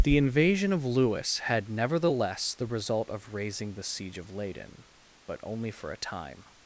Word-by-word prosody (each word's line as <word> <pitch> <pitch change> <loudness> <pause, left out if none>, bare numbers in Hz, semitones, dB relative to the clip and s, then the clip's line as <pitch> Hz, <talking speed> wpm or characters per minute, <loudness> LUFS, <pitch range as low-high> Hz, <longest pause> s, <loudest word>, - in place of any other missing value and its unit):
The 145 -1 +6
invasion 170 +9 +5
of 175 -6 0
Lewis 125 -3 +2
had 115 -3 +1
nevertheless 125 +5 +2
the 125 - -3
result 110 -1 -1
of 105 0 -10
raising 105 0 -5
the 95 0 -11
siege 95 0 -3
of 90 0 -13
Leyden; 100 -1 -10 0.4
but - - -8
only 110 +2 -5
for 105 - -10
a - - -9
time. - - -8
110 Hz, 170 wpm, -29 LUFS, 105-135 Hz, 0.4 s, The